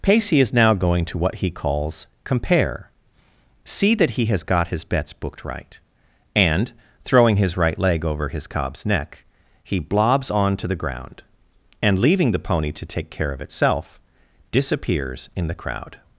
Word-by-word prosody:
Pacey 205 -6 +5
is 130 -5 +4
now 115 -2 +6
going 90 -3 0
to 90 - -6
what 90 +2 -1
he 95 - -3
calls 75 -1 -3 0.2
'compare' 120 -5 0 0.7
see 200 +3 +5
that 210 - +2
he 120 +1 -1
has 105 -6 0
got 85 +1 0
his 85 -3 -5
bets - - -3
booked - - -11
right; - - -11 0.6
and, 100 +4 +3 0.3
throwing 120 -4 +5
his 95 -3 0
right 80 -2 +1
leg 85 -4 0
over 75 -2 -3
his - - -4
cob's - - -5
neck, - - -3 0.4
he 95 - -4
blobs 110 - +1
on 100 -1 +1
to 95 - -6
the 95 -3 -4
ground; 65 -5 -8 0.6
and, 100 -3 +3
leaving 175 - +4
the - - -4
pony 80 -6 -1
to - - -8
take - - -5
care 75 -3 -4
of 65 - -12
itself, - - 0 0.5
disappears 65 -1 -1
in 85 -3 -3
the 85 - -7
crowd. - - -9
95 Hz, 170 wpm, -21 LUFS, 80-115 Hz, 0.7 s, now